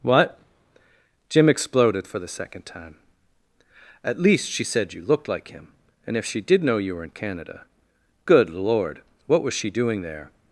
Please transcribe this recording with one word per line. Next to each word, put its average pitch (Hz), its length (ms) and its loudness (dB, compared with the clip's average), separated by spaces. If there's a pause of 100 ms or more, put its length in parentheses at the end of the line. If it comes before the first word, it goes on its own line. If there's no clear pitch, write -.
"What" 135 380 2 (880)
Jim 156 180 6
exploded 120 600 2
for 107 120 -8
the 87 80 -10
second - 380 -14
time. 80 320 -16 (1040)
"At - 160 -4
least, 185 320 4
she - 140 -6
said 104 300 -2
you 87 80 -14
looked 143 260 -2
like 87 200 -6
him, 76 200 -20 (380)
and 113 100 -4
if 107 80 -4
she - 160 -6
did 180 240 2
know 117 140 2
you 95 180 -4
were 82 80 -10
in 80 80 -12
Canada" - 560 -12 (600)
"Good 123 240 6
Lord! 92 520 -4 (240)
What 160 160 2
was 135 120 -6
she - 160 -6
doing 110 320 -2
there?" 78 300 -12 (200)